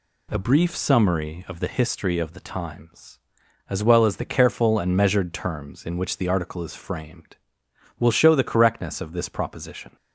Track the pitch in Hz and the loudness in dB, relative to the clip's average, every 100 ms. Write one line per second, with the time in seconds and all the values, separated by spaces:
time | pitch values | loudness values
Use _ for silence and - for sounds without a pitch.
0 | _ _ - 107 98 143 175 - - 127 | _ _ -8 -6 2 2 2 -2 2 4
1 | 101 82 78 82 - 87 87 - 123 - | 4 2 -4 -8 -12 -6 -4 -2 -2 -2
2 | 95 85 78 80 - 95 85 85 82 - | -2 0 -2 -8 -8 -6 -6 -10 -20 -20
3 | - - _ _ _ _ _ 98 107 117 | -20 -20 _ _ _ _ _ -2 4 6
4 | 110 95 - - 123 - 113 110 90 92 | 4 0 -4 2 2 4 2 2 2 2
5 | 101 101 90 - 92 78 71 78 85 87 | 2 2 -2 -4 -6 -6 -10 -12 -6 -4
6 | 90 - 90 92 87 92 82 - - 82 | -4 -4 -2 0 -2 -6 -8 -10 -8 -8
7 | 78 80 _ - _ _ _ _ _ _ | -8 -18 _ -20 _ _ _ _ _ _
8 | 120 - 160 151 - 113 113 - 82 - | 0 4 4 4 2 4 4 2 -10 -8
9 | 80 87 - - 82 82 82 - - _ | -6 -6 -6 -6 -6 -6 -14 -14 -18 _
10 | _ | _